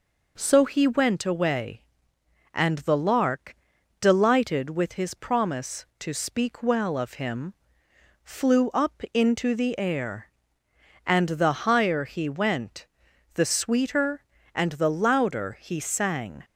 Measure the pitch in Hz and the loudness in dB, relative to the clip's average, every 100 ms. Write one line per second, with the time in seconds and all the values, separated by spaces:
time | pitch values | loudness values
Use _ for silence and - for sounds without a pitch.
0 | _ _ _ - - 277 269 285 277 240 | _ _ _ -10 4 4 6 2 2 2
1 | 262 185 190 170 170 135 107 107 _ _ | 0 0 -2 0 0 0 -6 -14 _ _
2 | _ _ _ _ _ - 165 151 151 147 | _ _ _ _ _ -2 0 0 0 0
3 | 170 240 160 131 - - _ _ _ _ | 2 2 0 -2 -12 -20 _ _ _ _
4 | 202 190 214 254 240 151 135 160 175 - | 2 4 4 2 2 -4 -4 -4 -4 -4
5 | 185 - - 240 202 131 127 - - _ | -8 -8 -2 -2 0 -4 -8 -12 -14 _
6 | - 147 - - 240 - 233 233 202 143 | -8 -6 -6 -4 -4 -2 -2 0 0 -2
7 | 123 - 131 117 160 - _ _ _ _ | -6 -6 -6 -6 -10 -14 _ _ _ _
8 | _ _ - - 262 254 254 - 302 _ | _ _ -20 -2 4 4 4 0 -2 _
9 | - 233 233 233 247 226 247 - 190 151 | -4 0 2 2 -2 -2 -2 -2 -4 -2
10 | 120 104 - _ _ _ _ _ _ _ | -4 -8 -14 _ _ _ _ _ _ _
11 | - 180 170 156 165 143 220 233 208 156 | 0 2 2 2 2 2 2 2 2 0
12 | 143 - 151 143 214 156 110 - - _ | -4 -6 -6 -2 0 0 -6 -14 -20 _
13 | _ _ _ - 160 - - 233 262 294 | _ _ _ -2 0 0 0 0 0 0
14 | 285 285 _ _ _ - 170 147 160 156 | -2 -4 _ _ _ -4 -4 0 0 2
15 | 226 269 226 113 95 107 - 165 - - | 2 2 0 -2 -6 -10 -8 -6 -4 -2
16 | 202 151 110 73 - | -2 -2 -8 -12 -18